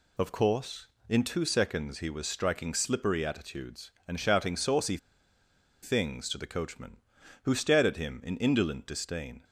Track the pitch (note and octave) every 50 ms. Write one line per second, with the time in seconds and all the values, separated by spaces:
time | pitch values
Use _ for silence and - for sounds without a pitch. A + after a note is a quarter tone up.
0 | _ _ _ - F#2 - - - A2+ G#2 G#2+ B2 C3 - - - - _ _ _
1 | _ - A2 A#2 B2 - - F3+ E3 - - B2 G#2 - - E2 D2+ D2 C#2+ -
2 | - D#2+ D2 D2+ D2 - - - F#2+ F#2 E2+ - - E2 D2+ - - - B2 B2
3 | - G#2 F2+ E2 D#2 D2+ D2+ - - - - C#2 C2 A#1+ A#1 - - - _ _
4 | _ - F2 E2+ - G#2+ G#2 F#2+ - F#2 F2 - - - C3+ D3 - - F#2+ D#2+
5 | _ _ _ _ _ _ _ _ _ _ _ _ _ _ _ _ - - B2+ A#2
6 | F2+ D2 C2 B1 - - - - D2+ - - F2 E2 - - - - - - -
7 | _ _ _ _ - - - _ _ C3 B2+ - - - D3+ D#3 C3 G2 D#2 E2+
8 | D#2+ C#2+ C2 - - E2+ F#2 F2 A2 C3 C#3+ A#2 F#2+ D#2 C#2+ C2 - - D2 -
9 | - - E2+ E2 D2+ - - - _ _